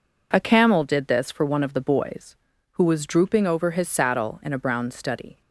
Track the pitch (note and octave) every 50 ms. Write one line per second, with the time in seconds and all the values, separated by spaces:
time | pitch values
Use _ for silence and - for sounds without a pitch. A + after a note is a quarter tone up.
0 | _ _ _ _ _ _ - F#3+ - - A#3 A3+ A#3 A3+ G#3 E3 D3 - D3 C#3+
1 | C3 - B2 A#2+ B2+ - - - D#3+ C#3+ D3 D3 C#3+ C#3 C#3 C3 C3 - C#3+ B2+
2 | - - - - - - _ _ _ _ _ _ _ _ _ - F#3 E3 D#3+ D#3
3 | D3 - - E3+ F#3 F#3+ - G#3+ G3+ F3+ E3 E3 F3 F3 E3 F#3 F3 - - -
4 | C#3 B2+ B2 B2+ A2 G#2+ - - - D3+ C#3+ C3 - C3+ A#2+ A#2+ A#2+ A#2+ - -
5 | - C#3+ A#2+ - - - - _ _ _